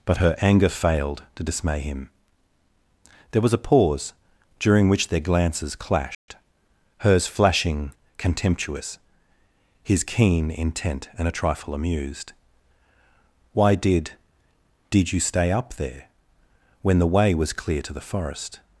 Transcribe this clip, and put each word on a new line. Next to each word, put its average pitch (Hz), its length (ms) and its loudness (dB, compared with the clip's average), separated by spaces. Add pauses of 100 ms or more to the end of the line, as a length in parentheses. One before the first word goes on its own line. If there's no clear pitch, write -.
But 85 140 0
her 85 240 2
anger 98 280 4
failed 73 540 -2 (120)
to - 80 -10
dismay 78 360 -4
him. 69 300 -8 (1200)
There 110 100 2
was 113 120 2
a 113 120 -4
pause 85 480 2 (460)
during 104 300 4
which 98 200 2
their 87 100 0
glances 82 560 0
clashed, - 600 -6 (640)
hers 95 280 2
flashing, 80 640 0 (260)
contemptuous 82 800 -4 (840)
his 98 200 2
keen, 85 480 2
intent 80 680 -6
and 82 100 -2
a 73 40 0
trifle 76 420 -4
amused. 73 600 -6 (1200)
"Why 104 200 4
did 92 380 0 (800)
did 95 200 2
you 90 80 -2
stay 87 320 0
up 117 220 -4
there 67 360 -10 (720)
when 95 160 4
the 87 80 4
way 98 260 4
was 80 180 0
clear 76 300 -4
to - 120 -14
the 71 140 -12
forest." - 540 -10 (200)